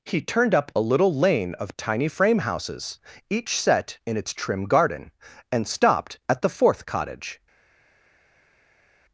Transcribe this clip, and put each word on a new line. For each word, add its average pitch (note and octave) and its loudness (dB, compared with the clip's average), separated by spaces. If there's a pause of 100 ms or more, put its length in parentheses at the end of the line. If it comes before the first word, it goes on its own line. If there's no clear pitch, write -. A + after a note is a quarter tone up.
He - -4
turned A#3 2
up C#3+ 2
a G#2 2
little C#3+ 2
lane C3 0
of - -8
tiny A2+ -2
frame G3+ 2
houses, E2+ -6 (300)
each A3+ -4
set - 0
in A2+ -2
its G#2 -4
trim G2 -4
garden, A2+ 0 (400)
and A2+ 0
stopped - 0
at C3+ 2
the F#3+ 0
fourth - 2
cottage. C#2+ -8 (1700)